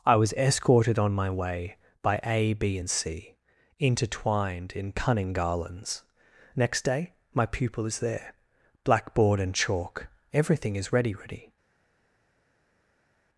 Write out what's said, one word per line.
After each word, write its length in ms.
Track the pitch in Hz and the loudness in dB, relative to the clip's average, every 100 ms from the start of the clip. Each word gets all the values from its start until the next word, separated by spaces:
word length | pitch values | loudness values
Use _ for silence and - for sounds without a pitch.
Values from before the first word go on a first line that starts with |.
I 120 | - | 4
was 180 | 113 110 | 4 4
escorted 640 | - 135 - - 120 113 110 | 2 0 2 4 6 4 0
on 160 | 104 | 0
my 160 | 98 95 | 0 -2
way 480 | 92 90 90 90 - _ _ | -2 -4 -6 -10 -14 _ _
by 180 | 107 101 | -2 -2
a, 300 | 117 113 110 | -2 0 0
b 260 | 107 104 95 | 0 -2 -4
and 120 | 90 | -4
c, 460 | - 82 80 - _ _ _ _ _ | -6 -6 -10 -14 _ _ _ _ _
intertwined 920 | 139 120 110 - 113 104 98 90 92 | 0 2 -2 -2 0 0 -2 -6 -8
in 220 | 95 98 | -8 -6
cunning 400 | - - 110 92 | -2 0 0 0
garlands. 720 | 92 85 87 85 87 - - _ _ _ _ - | -2 -2 -2 -4 -10 -10 -12 _ _ _ _ -10
Next 300 | - 120 - | -2 -2 0
day, 280 | 143 131 175 _ _ | -2 -2 -4 _ _
my 140 | 131 113 | -2 0
pupil 400 | - - - 110 | 0 -4 -2 -6
is 120 | - | -4
there. 360 | 120 110 - _ _ _ _ _ | -4 -4 -10 _ _ _ _ _
Blackboard 560 | - 113 - - 104 101 | 4 4 4 4 4 4
and 140 | 92 | 0
chalk, 520 | 95 - 92 87 - - _ _ | 0 0 -2 -4 -10 -14 _ _
everything 400 | 139 156 151 113 | 0 2 0 0
is 180 | 98 95 | -4 0
ready 220 | 123 120 | 0 0
ready. 360 | 98 - - - _ _ _ _ _ _ _ _ _ _ _ _ _ _ _ _ _ _ | -4 -12 -16 -16 _ _ _ _ _ _ _ _ _ _ _ _ _ _ _ _ _ _